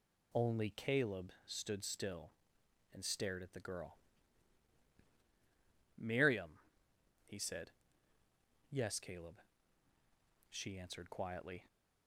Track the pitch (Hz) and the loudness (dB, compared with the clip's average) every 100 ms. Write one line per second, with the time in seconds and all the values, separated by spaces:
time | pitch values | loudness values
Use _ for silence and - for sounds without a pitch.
0 | _ _ _ 120 120 113 107 - - 139 | _ _ _ 4 4 4 0 0 4 4
1 | 117 95 92 - - - - 101 - - | 4 0 -6 -12 -8 -6 -2 -2 -4 -4
2 | 101 85 78 _ _ _ _ _ _ 101 | -4 -4 -10 _ _ _ _ _ _ -6
3 | - - 104 92 90 92 92 90 76 - | -4 0 0 -2 -6 -10 -6 -4 -6 -12
4 | - _ _ _ _ - _ - _ - | -20 _ _ _ _ -20 _ -20 _ -20
5 | - _ _ _ _ _ _ _ _ - | -20 _ _ _ _ _ _ _ _ -6
6 | 113 117 147 110 85 - - _ _ _ | 2 8 8 8 0 -12 -20 _ _ _
7 | _ _ - 101 - 85 85 _ _ _ | _ _ -12 -4 -4 -4 -6 _ _ _
8 | _ _ _ _ _ _ _ 139 110 - | _ _ _ _ _ _ _ 0 0 -2
9 | - 87 82 - - _ _ _ _ _ | -6 -8 -10 -14 -20 _ _ _ _ _
10 | _ _ _ _ _ - - 95 90 - | _ _ _ _ _ -6 -6 -6 -8 -8
11 | 90 - 92 90 - 90 - _ _ _ | -8 -4 -2 -2 -6 -10 -12 _ _ _